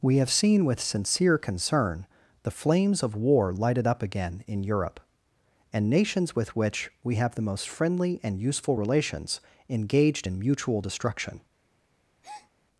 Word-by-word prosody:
We 130 0 +5
have 130 -2 +3
seen 210 +3 +6
with 125 -6 0
sincere 155 - +3
concern 90 - -1 0.3
the - - -4
flames 185 +2 +2
of 115 -5 -2
war 105 -5 +3
lighted 120 +5 0
up 120 +1 +1
again 95 -2 -5
in 100 -3 -5
Europe, 100 -3 -3 0.7
and 105 0 0
nations 190 +1 +2
with 115 -1 -3
which 110 -2 -1
we 120 0 -1
have 120 +1 0
the 115 - -4
most 100 -2 -4
friendly 180 +2 -1
and 100 -3 -4
useful 135 +1 0
relations 130 +7 -1 0.3
engaged 135 +2 +2
in 95 0 -5
mutual 120 -1 0
destruction. 100 +3 -5
120 Hz, 145 wpm, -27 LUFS, 105-145 Hz, 0.7 s, seen